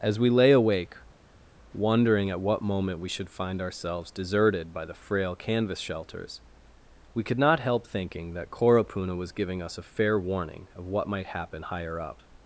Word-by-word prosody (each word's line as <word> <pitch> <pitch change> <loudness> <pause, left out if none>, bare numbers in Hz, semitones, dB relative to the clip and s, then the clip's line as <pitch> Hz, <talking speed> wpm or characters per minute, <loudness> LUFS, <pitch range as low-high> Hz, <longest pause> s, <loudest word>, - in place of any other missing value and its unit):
As 105 +1 0
we 120 0 +5
lay 125 +2 +8
awake, 110 -9 +4 0.8
wondering 110 -2 +3
at 90 0 -5
what 105 +3 0
moment 95 -4 -2
we 90 +1 -8
should 95 -1 -5
find 95 +1 -6
ourselves 85 -2 -6
deserted 95 -2 +1
by 80 - -7
the 85 +2 -12
frail 95 -3 -3
canvas 110 -3 -2
shelters, 80 0 -9 0.7
we 115 - -1
could 125 +3 -3
not 150 +3 +6
help 125 -2 0
thinking 90 -4 -7
that 85 0 -9
Coropuna 110 -6 +3
was 90 0 -7
giving 95 -2 -4
us 85 -1 -9
a - - -11
fair 105 -1 +1
warning 95 -1 -5
of 90 - -14
what 100 +3 -2
might 100 -2 -4
happen - - -8
higher 85 -2 -7
up. 80 - -10
95 Hz, 180 wpm, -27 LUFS, 90-110 Hz, 0.8 s, lay